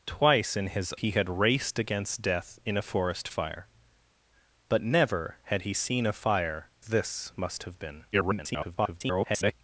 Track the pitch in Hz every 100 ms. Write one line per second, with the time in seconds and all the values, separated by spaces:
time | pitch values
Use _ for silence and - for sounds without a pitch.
0 | - - 147 131 101 104 95 104 90 -
1 | 113 104 92 90 107 131 - - 107 104
2 | 101 - - 90 - - - 101 - 104
3 | 90 87 - - 80 80 - _ _ _
4 | _ _ _ _ _ _ _ - 113 165
5 | 139 87 80 - - 101 101 98 - 127
6 | 113 - 110 98 82 78 - _ - 110
7 | - - - - 90 - - 92 80 73
8 | - 104 90 101 76 120 85 85 104 87
9 | - 92 98 104 104 -